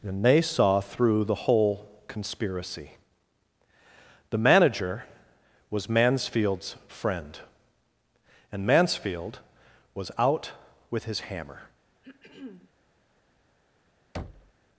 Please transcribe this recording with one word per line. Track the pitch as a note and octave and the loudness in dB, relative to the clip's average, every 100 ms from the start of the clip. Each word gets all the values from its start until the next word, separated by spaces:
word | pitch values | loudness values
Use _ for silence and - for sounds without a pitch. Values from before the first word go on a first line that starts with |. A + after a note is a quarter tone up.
And | G#2 G2 | -6 2
They | A#2 D3+ | 4 4
saw | E3 - G2+ G2 | 2 2 4 4
through | - - A#2+ G#2+ | 0 0 2 2
the | G#2 | 0
whole | G2+ - A2+ G#2+ G2+ - - - | -2 2 4 4 0 -10 -20 -12
Conspiracy. | G#2+ G2+ - G#2 F#2 F2 - D2 - _ _ _ _ _ _ _ _ _ - - _ _ | -10 -10 -6 -6 -6 -8 -12 -14 -20 _ _ _ _ _ _ _ _ _ -20 -20 _ _
The | A2 | 2
Manager | A#2 F3+ E3 G#2 F#2 A2 - - _ _ _ _ _ | 6 8 6 2 -6 -6 -12 -20 _ _ _ _ _
was | G#2 G#2+ | -6 0
Mansfield's | A2+ B2 C3 - A2+ G#2 F#2+ - - - | 2 4 2 -2 0 0 -2 -8 -16 -20
Friend | - A2+ F2+ D2+ - - _ _ _ _ _ _ _ _ _ _ | -6 -4 -4 -8 -18 -20 _ _ _ _ _ _ _ _ _ _
and | G2 | -6
Mansfield | G2 D3 F3+ - G2+ E2+ F2+ B2 _ _ _ _ _ | 2 4 2 -2 -6 -6 -10 -14 _ _ _ _ _
was | G2 F#2+ - | -12 -8 0
out | B2+ D#3 - - - _ _ | 0 0 -6 -16 -20 _ _
with | A#2 | -6
his | - G#2 | -6 -10
Hammer. | - F#2 C#2+ C#2 - _ _ _ C4 - - - C4 F3+ _ _ _ _ _ _ _ _ _ _ _ _ _ _ _ - - - _ _ _ | -8 -12 -12 -18 -20 _ _ _ -20 -20 -20 -18 -18 -18 _ _ _ _ _ _ _ _ _ _ _ _ _ _ _ -14 -14 -18 _ _ _